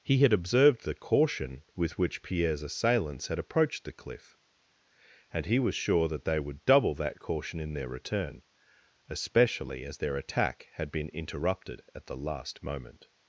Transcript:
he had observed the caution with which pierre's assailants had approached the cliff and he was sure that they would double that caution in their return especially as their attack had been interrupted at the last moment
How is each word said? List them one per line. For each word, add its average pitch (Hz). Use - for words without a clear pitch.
he 135
had 127
observed 120
the 76
caution 71
with 85
which 90
pierre's 82
assailants 78
had 82
approached -
the -
cliff -
and 82
he 113
was 110
sure 85
that 76
they 80
would 71
double 127
that 76
caution 80
in 78
their 69
return 65
especially 69
as 71
their 71
attack -
had 78
been 76
interrupted 80
at -
the 65
last 71
moment 65